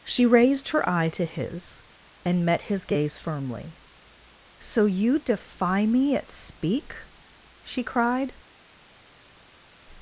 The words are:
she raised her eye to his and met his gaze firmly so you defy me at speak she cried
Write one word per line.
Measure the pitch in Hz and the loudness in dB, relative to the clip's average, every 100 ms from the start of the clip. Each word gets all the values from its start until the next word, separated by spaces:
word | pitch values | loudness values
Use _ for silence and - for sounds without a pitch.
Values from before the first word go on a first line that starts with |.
she | - - | 0 2
raised | 247 233 254 277 - | 6 6 6 2 0
her | - - | -2 0
eye | 175 165 | 0 0
to | - | -2
his | 170 - 120 175 - - - - - - | -6 -4 -6 -8 -12 -14 -20 -20 -20 -6
and | 175 180 | -2 0
met | 170 170 | 2 0
his | - 196 | -2 -4
gaze | - 147 147 - | -2 -2 -2 -4
firmly | - 151 135 113 147 - - - - - - - - - | -8 -6 -6 -8 -12 -18 -20 -20 -20 -20 -20 -20 -20 -14
so | - 233 | -2 2
you | 208 185 226 294 | 2 4 2 2
defy | - 202 - - 175 196 | 0 -2 -4 -4 0 2
me | 214 240 277 | 2 2 2
at | 254 - | 0 -4
speak | - - - 160 254 - - - - - - - - | -8 -8 -4 -2 -2 -4 -18 -18 -20 -20 -20 -20 -20
she | - - | -10 -8
cried | 240 247 233 254 269 - - - - - - - - - - - - - - - - - | -4 0 0 0 -4 -8 -20 -20 -20 -20 -20 -20 -20 -20 -20 -20 -20 -20 -20 -20 -20 -20